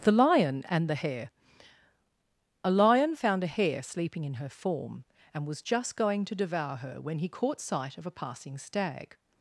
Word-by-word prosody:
THE 210 - +8
LION 235 - +6
AND 165 -2 +1
THE 155 - +1
HARE 140 -6 -4 1.3
A 185 - +3
Lion 240 +11 +7
found 205 -10 +1
a - - 0
Hare 155 -6 0
sleeping 170 +2 -5
in 140 -2 -5
her 135 +3 -8
form, 165 -4 -5 0.3
and 155 -1 -5
was 150 -1 -7
just 235 +9 -1
going 205 -2 +1
to 215 - -7
devour 170 -8 -2
her 130 0 -11
when 155 +1 -5
he 180 +4 -3
caught 265 +10 -2
sight 135 -2 -4
of - - -13
a 180 - -6
passing 140 -2 -10
stag. 190 +1 -5
170 Hz, 185 wpm, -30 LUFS, 145-205 Hz, 1.3 s, THE